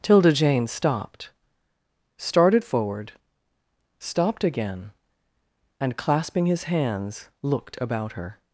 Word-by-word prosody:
'Tilda 195 -5 +8
Jane 145 -5 +3
stopped, 115 - -3 0.9
started 185 +7 +5
forward, 105 - -3 0.9
stopped 210 +6 -1
again, 105 - -3 0.9
and 130 -3 -2
clasping 155 +6 0
his 175 -1 0
hands 110 - -3
looked 140 -3 -3
about 115 -3 -4
her. 90 +3 -11
140 Hz, 100 wpm, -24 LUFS, 110-170 Hz, 0.9 s, Tilda